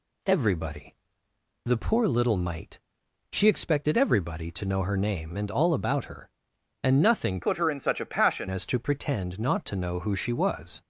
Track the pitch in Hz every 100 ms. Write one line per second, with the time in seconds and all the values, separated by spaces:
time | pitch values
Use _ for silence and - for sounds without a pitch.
0 | _ _ - 190 113 85 80 71 - _
1 | _ _ _ _ _ _ 120 120 - 233
2 | 214 120 123 98 87 82 - - _ _
3 | _ _ _ - 208 160 - 147 147 190
4 | 254 113 85 82 82 - 95 95 92 98
5 | 104 90 80 90 104 101 170 135 110 139
6 | - - - _ _ _ _ _ 127 135
7 | 196 233 104 95 - - 165 143 139 123
8 | 113 - 113 - 98 95 - 123 - 143
9 | - 117 90 90 123 180 - 98 90 87
10 | 104 98 - 120 180 - - -